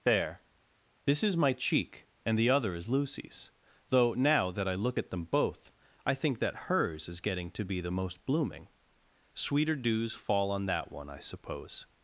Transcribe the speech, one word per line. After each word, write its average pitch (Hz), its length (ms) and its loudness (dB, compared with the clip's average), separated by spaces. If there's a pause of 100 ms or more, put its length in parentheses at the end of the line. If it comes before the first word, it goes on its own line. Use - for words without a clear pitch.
"There; 92 380 2 (640)
this 147 180 2
is 196 140 2
my 143 160 4
cheek, - 540 -2 (180)
and 113 120 2
the 113 120 4
other 123 240 2
is 87 160 -6
Lucy's; - 600 -4 (380)
though 123 240 6
now 127 380 4
that 95 160 0
I 92 80 2
look 113 240 0
at - 120 -4
them 85 160 -4
both, 120 460 0 (340)
I 135 80 2
think 135 260 0
that - 280 -4
hers 104 420 -2
is 87 100 -8
getting 90 320 -4
to 104 140 -4
be 92 160 -2
the 87 100 -2
most 92 340 -4
blooming; 110 440 -2 (640)
sweeter 151 420 0
dews 113 380 0
fall 101 380 0
on 98 160 0
that 85 240 -2
one, 71 180 -10
I 71 100 -10
suppose." - 680 -8 (180)